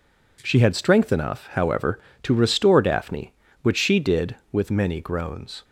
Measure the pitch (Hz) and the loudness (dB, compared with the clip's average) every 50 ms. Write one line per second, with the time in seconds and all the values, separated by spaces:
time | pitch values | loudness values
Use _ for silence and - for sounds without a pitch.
0 | _ _ _ _ _ _ _ - - - - 127 117 107 90 - - - 185 220 | _ _ _ _ _ _ _ -14 -6 0 2 4 4 4 2 0 2 4 4 4
1 | 214 - 101 80 76 57 50 - - - - 92 90 82 - - - 73 104 - | 4 2 -2 -2 -2 -6 -8 -10 -12 -8 -4 -2 -2 0 -2 -2 -2 -4 -4 -6
2 | _ - _ _ - - 127 113 117 117 - - - 196 190 147 98 92 76 57 | _ -20 _ _ -4 -2 2 2 2 0 0 2 4 4 4 4 4 2 -2 -2
3 | - - 80 71 - - _ _ _ _ _ _ - 117 110 - - - 196 202 | -4 -8 -10 -12 -12 -14 _ _ _ _ _ _ -2 -2 0 0 0 0 0 0
4 | 143 98 87 80 82 92 113 _ _ _ - 104 98 - 104 104 101 90 82 80 | 2 0 0 0 -2 -4 -8 _ _ _ -4 -4 -2 -2 -2 -2 0 -2 -4 -6
5 | 80 - 87 85 85 80 78 92 95 - - - - _ | -8 -6 -6 -6 -6 -8 -10 -12 -14 -16 -18 -20 -18 _